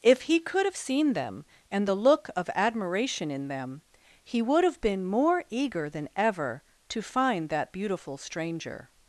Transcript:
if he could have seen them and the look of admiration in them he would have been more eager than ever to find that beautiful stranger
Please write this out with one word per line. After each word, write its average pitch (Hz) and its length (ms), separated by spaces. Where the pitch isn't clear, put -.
if 254 200
he 330 160
could 370 260
have 392 120
seen 277 360
them 123 320
and 202 160
the 196 80
look 262 400
of 175 220
admiration 202 720
in 139 200
them 135 320
he 233 180
would 294 220
have 359 160
been 196 240
more 294 460
eager 214 400
than 151 260
ever 170 460
to 220 140
find 214 480
that 151 240
beautiful 185 420
stranger 165 760